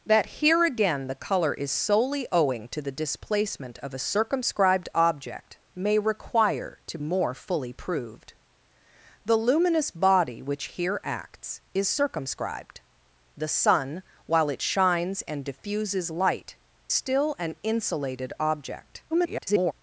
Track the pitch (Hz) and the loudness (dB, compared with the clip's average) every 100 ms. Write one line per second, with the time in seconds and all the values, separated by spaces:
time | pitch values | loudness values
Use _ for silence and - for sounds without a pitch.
0 | - 214 - - 302 330 339 226 196 143 | 4 4 4 0 2 4 2 2 0 0
1 | 135 - - 190 156 - 143 - - 208 | -4 -8 -2 0 2 0 -4 -2 2 2
2 | 254 285 254 170 143 117 107 - 139 135 | 2 -2 0 2 2 0 -6 -6 -6 -6
3 | 151 - - 208 208 - 131 - 139 135 | -6 -6 -2 -2 -2 -4 -10 -10 -10 -6
4 | - 208 220 262 - - 190 185 175 165 | -2 -2 0 -2 -2 2 2 2 0 2
5 | 170 151 123 110 _ - _ 180 202 214 | 2 2 -8 -12 _ -20 _ -4 0 2
6 | 208 208 - 233 214 139 80 - - 151 | 2 -4 -2 2 2 0 -6 -12 -12 -6
7 | 147 185 139 131 - 170 123 123 - 165 | -2 0 0 -2 -4 -2 -2 -8 -4 -4
8 | 120 110 - _ _ _ _ _ _ _ | -4 -12 -20 _ _ _ _ _ _ _
9 | - _ - 226 226 302 349 330 294 165 | -20 _ 2 4 6 4 4 2 0 2
10 | 185 190 143 117 131 143 - - 175 202 | 4 4 2 -4 -4 -4 -6 -4 -2 -2
11 | 156 113 - - - - _ 190 196 - | -4 -6 -8 -16 -14 -14 _ -2 -2 0
12 | 277 156 135 - 104 62 - - _ _ | 0 -2 -6 -6 -6 -6 -12 -20 _ _
13 | _ _ _ - 151 - 233 175 135 170 | _ _ _ -8 -4 2 4 4 2 -8
14 | - _ - 165 147 135 - 208 185 175 | -10 _ 2 4 4 0 -2 2 4 4
15 | 175 190 - 147 135 135 202 208 214 190 | 0 -4 -6 -6 -6 -8 -6 -4 -2 -4
16 | 160 165 185 117 - - _ _ - - | -4 0 0 0 -8 -20 _ _ -6 -4
17 | - 262 302 - 165 - 214 226 - 160 | 0 0 0 -2 -6 -4 -2 -2 -2 -4
18 | 139 127 127 - 156 156 143 85 _ - | -4 -4 -6 -2 -2 -2 -6 -12 _ -20
19 | _ 330 349 392 - 190 180 - | _ 0 0 -4 0 2 2 0